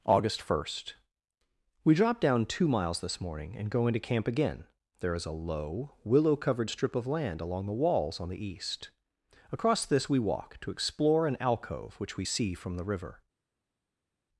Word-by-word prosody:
August - - +4
first. - - -3 0.9
We 155 - +9
drop 230 +7 +4
down 125 -8 +4
two 175 - +2
miles 85 - +1
this 90 +2 -4
morning 80 -2 -8
and 105 0 -5
go 120 +2 +2
into 120 0 +2
camp 115 -1 -1
again. 140 +4 0 0.3
There 90 -1 -1
is 85 0 -5
a 80 - -5
low, 80 - -6
willow 145 +7 +6
covered 125 -6 0
strip 135 - -2
of 125 0 -2
land 140 - -2
along 90 +3 -4
the 100 - -4
walls 110 - +1
on 85 - -6
the 95 +2 -8
east. 100 -4 -6 0.6
Across 225 -3 +2
this 140 -2 +2
we 140 -3 +4
walk, 100 -5 -3
to - - -7
explore 155 +2 +3
an 135 -5 0
alcove 120 -3 -2
which - - -7
we 95 - -4
see 105 -1 0
from 90 +1 -7
the 90 - -6
river. 105 -2 -6
115 Hz, 180 wpm, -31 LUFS, 90-140 Hz, 0.9 s, We